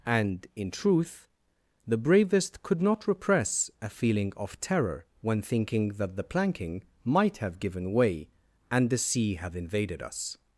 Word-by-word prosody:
And, 105 -6 +1
in 100 -3 -6
truth, 170 - +1 0.6
the 115 0 +2
bravest 190 - +4
could 195 -3 -1
not 215 +3 +2
repress 200 -1 +2
a 110 - -6
feeling 105 -3 0
of - - -9
terror - - -1 0.2
when 110 -1 0
thinking 110 -1 0
that 100 -2 -4
the 100 - -3
planking 105 - -2 0.2
might 190 - +3
have 95 -6 -5
given 95 -1 -5
way 110 -11 +2 0.4
and 125 0 +4
the 130 - +2
sea 110 -3 +1
have 90 0 -9
invaded 90 +1 -3
us. - - -6
110 Hz, 155 wpm, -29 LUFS, -, 0.6 s, bravest